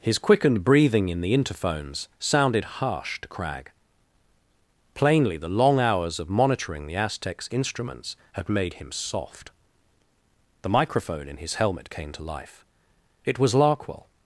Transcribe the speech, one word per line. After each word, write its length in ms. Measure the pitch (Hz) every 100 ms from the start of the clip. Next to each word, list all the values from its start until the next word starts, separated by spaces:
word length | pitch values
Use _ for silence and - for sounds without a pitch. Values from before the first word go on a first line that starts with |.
His 160 | - 110
quickened 460 | - 208 151 110
breathing 460 | 90 143 147 110 92
in 120 | 85
the 120 | 87
interphones 720 | 131 135 82 92 78 71 - - _
sounded 460 | - 147 139 107
harsh 580 | - - 131 80 - -
to 60 | -
Crag. 440 | - 82 67 67 _ _ _ _ _ _ _ _ _ _ _ _
Plainly 420 | - 143 160 120 80
the 100 | 82
long 320 | 101 131 139
hours 400 | 120 95 85 82
of 100 | 85
monitoring 580 | 101 135 127 - 78 73
the 80 |
Aztec's 520 | 90 110 - 95 - -
instruments 640 | 120 131 - 76 64 - - _
had 160 | - 95
made 260 | 101 87
him 160 | - -
soft. 600 | - - 98 - - - _ _ _ _ _ _ _ _ _ _ _
The 60 | 95
microphone 580 | 117 151 113 - 80 71
in 100 | 71
his 180 | 82
helmet 340 | - 110 87 -
came 220 | - 76
to 100 | 71
life. 420 | 80 76 - - _ _ _ _ _ _
It 120 | - 135
was 160 | 131
Larkwell. 540 | 127 147 151 - - _ _